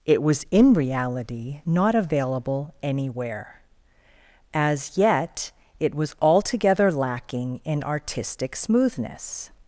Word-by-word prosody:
It 155 - +4
was 150 -2 +1
in 240 +7 +8
reality 125 - -3
not 185 +7 +3
available 140 - -1
anywhere. 125 -6 -5 0.9
As 150 -1 0
yet 200 -4 +2 0.3
it 155 -2 0
was 155 -1 -3
altogether 195 +4 +4
lacking 125 -3 -4
in 150 -2 -2
artistic 145 -3 -5
smoothness. 240 +2 -1
150 Hz, 100 wpm, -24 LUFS, 130-175 Hz, 0.9 s, in